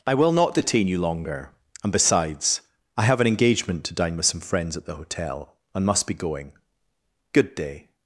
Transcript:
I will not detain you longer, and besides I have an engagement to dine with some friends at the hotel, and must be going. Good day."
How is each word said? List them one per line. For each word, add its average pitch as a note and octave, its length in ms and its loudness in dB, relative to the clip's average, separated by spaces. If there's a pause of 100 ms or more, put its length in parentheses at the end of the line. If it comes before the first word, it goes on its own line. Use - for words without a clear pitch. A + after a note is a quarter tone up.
I C3 80 2
will D#3 160 4
not E3+ 240 2
detain A#2 320 2
you F2+ 120 0
longer, D#2+ 520 -4 (320)
and G2+ 100 -2
besides D#2+ 680 0 (360)
I A#2 60 0
have B2 180 4
an A#2+ 60 4
engagement A2 580 2
to - 80 -8
dine E2+ 240 -2
with E2 80 -4
some E2+ 160 0
friends E2+ 340 -4
at D#2+ 100 -12
the D#2 100 -10
hotel, D2 600 -10 (200)
and F#2+ 100 0
must G2 220 0
be G2 80 -4
going. D2 380 -8 (800)
Good - 200 4
day." C#2+ 380 -10 (140)